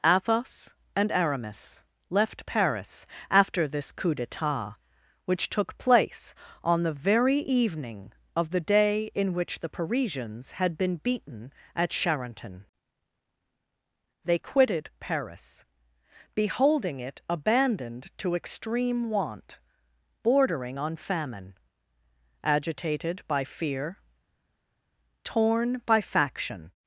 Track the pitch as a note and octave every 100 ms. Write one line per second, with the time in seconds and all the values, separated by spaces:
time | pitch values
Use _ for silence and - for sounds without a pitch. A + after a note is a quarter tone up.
0 | D#3+ F#3 - A3+ B3+ - - _ _ -
1 | G#3 F3+ E3 C3+ A2 G2+ - - _ _
2 | _ G3 G#3+ - - A3+ F3 A2 F#2+ -
3 | - - - G3 G3 - D3+ D3 - -
4 | F3+ C3+ A#2+ - D#3 C3+ G#2 G#2 _ _
5 | _ _ - F#3 - - G3+ - - A#3+
6 | D3 - - - - - - E3+ E3+ C#3+
7 | E3 A3 B3+ C#4 - B3+ A3+ D#3+ B2 G#2
8 | G2 _ _ - D#3+ F3+ D#3+ G#3 G#3 G#3+
9 | A3 - G3 F3 F3 - E3 - E3+ B3+
10 | A#3+ C#3 A2+ A2 B2 - F3+ D#3+ F#3 F3
11 | B3 B3+ - G#2 A#2+ _ - - E3+ -
12 | F3+ D3 B2 A2+ G#2+ F#2 G#2 _ _ _
13 | _ _ _ _ _ _ _ _ _ _
14 | _ _ E3+ F3 - C4+ C4 E3 - _
15 | - D#3+ A2 E2+ - - _ _ _ _
16 | _ - - - G#3 - C#4 D4+ G3 C3+
17 | B2 - - E3+ F3 A#3+ C4+ F#3+ A#2+ A#2+
18 | - - F#3 E3+ - - A3 A#3+ B3 A#3+
19 | A#3 G#3+ D3 G#2+ - - _ _ _ _
20 | _ _ A3 C#4 C4 D3 B2 C3+ D3+ D#3+
21 | - F3 C#3 G#2 F#2 F#2+ _ _ _ _
22 | _ _ _ _ D3+ D3 D3 D3+ D#3+ D3+
23 | E3 F#3 - C#3+ C3+ - D#3+ C3+ D3+ F#3+
24 | _ _ _ _ _ _ _ _ _ _
25 | _ _ - A3+ A3 A3+ A#3+ B3 - A3
26 | - F3 C#3+ - - G2+ D#2+ _